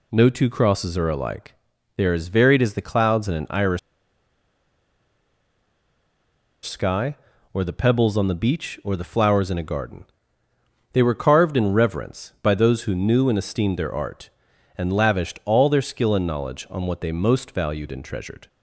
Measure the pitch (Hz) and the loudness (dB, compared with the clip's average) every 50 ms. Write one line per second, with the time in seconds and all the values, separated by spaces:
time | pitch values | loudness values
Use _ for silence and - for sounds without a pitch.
0 | _ _ 113 107 117 127 127 - 135 120 - - 123 104 98 - - 90 85 90 | _ _ 4 4 4 4 4 2 -2 -2 2 2 2 2 2 0 -2 -6 -2 -2
1 | 82 80 76 69 65 57 50 - _ - _ _ _ _ _ _ _ _ _ - | -2 -2 -2 -2 -4 -6 -6 -10 _ -20 _ _ _ _ _ _ _ _ _ 0
2 | 101 90 87 85 80 87 92 113 123 131 139 135 123 107 - - - - - 117 | 0 0 0 0 -4 0 2 4 6 6 6 4 2 0 -2 -6 -10 -2 0 0
3 | 113 110 110 110 104 101 85 78 76 - - 98 101 95 87 85 _ _ _ _ | 2 2 2 0 0 -2 -4 -4 -4 -4 -2 0 0 0 0 -2 _ _ _ _
4 | _ _ _ _ _ _ _ _ _ _ _ _ _ _ _ _ _ _ _ _ | _ _ _ _ _ _ _ _ _ _ _ _ _ _ _ _ _ _ _ _
5 | _ _ _ _ _ _ _ _ _ _ _ _ _ _ _ _ _ _ _ _ | _ _ _ _ _ _ _ _ _ _ _ _ _ _ _ _ _ _ _ _
6 | _ _ _ _ _ _ _ _ _ _ _ _ - - - - - 92 92 98 | _ _ _ _ _ _ _ _ _ _ _ _ -16 -16 -10 -4 -4 -2 -2 -2
7 | 117 143 147 _ _ _ _ _ _ _ _ 98 92 85 78 - - 123 123 120 | -4 -6 -8 _ _ _ _ _ _ _ _ -4 -4 -4 -4 0 2 2 4 4
8 | 117 110 101 107 98 95 90 85 107 117 156 - - - - - _ 104 98 85 | 2 2 2 2 0 0 0 0 0 0 0 -2 -6 -14 -14 -10 _ -6 -4 -4
9 | 85 - - 117 107 104 104 101 98 92 92 85 80 76 82 71 64 60 55 50 | -6 -6 0 2 2 4 4 2 0 0 -4 -6 -4 -4 -6 -6 -6 -8 -14 -20
10 | - _ _ _ _ _ _ _ _ _ _ _ _ _ _ _ _ _ - 131 | -20 _ _ _ _ _ _ _ _ _ _ _ _ _ _ _ _ _ 0 2
11 | 123 120 113 - - 151 147 160 175 160 143 127 107 98 98 110 117 117 - 71 | 2 2 0 0 2 4 4 4 4 2 2 0 0 2 2 2 2 2 0 -6
12 | 55 50 - - - - _ _ - 107 101 92 113 117 120 113 - 107 95 90 | -10 -10 -16 -20 -20 -20 _ _ 0 0 2 4 4 2 2 0 -2 -4 -2 0
13 | 95 107 117 127 135 131 110 101 - - - - 107 98 92 - 82 71 - 71 | 2 2 2 2 2 2 0 -2 -4 -4 -4 -2 0 0 0 -2 -4 -6 -4 -6
14 | 73 57 - _ - _ _ _ _ _ _ _ _ _ _ - 90 90 95 101 | -6 -8 -10 _ -20 _ _ _ _ _ _ _ _ _ _ -6 -4 -2 0 2
15 | 110 110 104 92 85 - - - _ 104 110 120 139 147 147 139 127 - - - | 2 2 0 0 -4 -6 -8 -12 _ 0 2 2 4 4 2 0 -2 -4 -4 -2
16 | 123 110 104 95 90 85 78 73 69 65 65 - - _ 85 90 90 90 87 - | 0 0 0 0 0 -2 -4 -4 -6 -8 -10 -12 -14 _ -8 -6 -4 -4 -4 -4
17 | - 82 82 82 92 113 127 135 - - _ 92 82 76 76 78 73 69 67 65 | -4 -6 -4 0 2 2 2 0 -2 -8 _ -4 -4 -4 -4 -6 -8 -10 -12 -12
18 | - - 71 58 - - - - - _ _ _ | -10 -10 -12 -12 -12 -14 -18 -20 -20 _ _ _